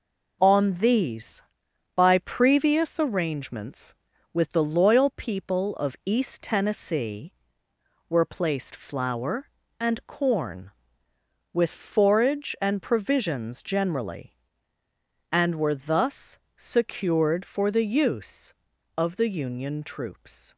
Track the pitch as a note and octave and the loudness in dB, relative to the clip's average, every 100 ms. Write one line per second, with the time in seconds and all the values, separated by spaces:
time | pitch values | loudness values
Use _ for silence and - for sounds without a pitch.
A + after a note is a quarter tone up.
0 | _ _ _ _ F#3+ G3+ G3+ F3 A3+ A#3+ | _ _ _ _ 4 6 2 2 4 4
1 | D3+ A2+ - - _ _ _ _ _ - | 2 -4 -10 -16 _ _ _ _ _ 4
2 | F3+ F#3 - - B3 C#4+ D4+ D4+ E4 - | 6 6 2 2 4 6 4 2 0 -2
3 | D4 G3+ E3 D3+ C3+ A#2 G#2+ - - _ | -2 0 -2 -4 -6 -8 -8 -12 -20 _
4 | _ _ _ E3+ D#3+ E3+ D3+ D#3+ G3 A#3+ | _ _ _ -2 0 2 2 4 6 6
5 | C#4 - - G3 - F#3 G3 - C#3+ - | 2 -2 -6 -6 -2 -2 -2 -2 -4 -4
6 | - A3+ C4 - - G#3 G3+ G#3+ - D#3 | -2 -2 -2 -8 -2 0 0 -4 -4 -4
7 | A2+ G#2 D3+ _ _ _ _ _ _ _ | -4 -8 -12 _ _ _ _ _ _ _
8 | _ E3 E3 - E3+ C#3 - - - C#3 | _ 0 0 -2 -2 -2 -6 -14 -10 -4
9 | B2+ A#2+ B2+ A#3 - _ _ _ A#3 A3+ | -4 -4 -4 -6 -10 _ _ _ -4 -4
10 | - - C4+ G#3 A2+ F2+ F#2 _ _ _ | -8 -2 0 0 -2 -8 -14 _ _ _
11 | _ _ _ _ _ E3+ E3+ - - - | _ _ _ _ _ 0 0 -2 -2 4
12 | G3+ G#3+ B3 D4 - - G3 G3+ - A3+ | 4 6 2 0 -6 -4 -2 -2 0 -2
13 | G3+ C#4 F#3+ C3+ A2+ B2 - G3 F#3+ D3 | 2 0 0 -4 -6 -8 -4 -2 0 -2
14 | G2+ F#2 - _ _ _ _ _ _ _ | -4 -8 -14 _ _ _ _ _ _ _
15 | _ _ _ C#3 E3+ D#3+ D3+ C#3+ C#3+ D#3+ | _ _ _ 0 0 0 -2 -2 0 0
16 | B3+ - - - _ _ - A#3+ A#3 - | 0 -4 -12 -16 _ _ 0 0 0 -4
17 | F#3 E3 D#3 F3 - - G3+ G#3+ A3 B3 | 0 2 2 0 -4 -2 0 0 0 0
18 | C#4 A#2 - - - _ _ _ _ - | 0 -2 -8 -14 -14 _ _ _ _ -4
19 | E3+ F3+ A3+ F#3 C3 B2 C3+ D3+ D3+ - | -4 0 -2 -2 -4 -4 -6 -6 -8 -8
20 | A#2 - - - - | -8 -8 -18 -18 -18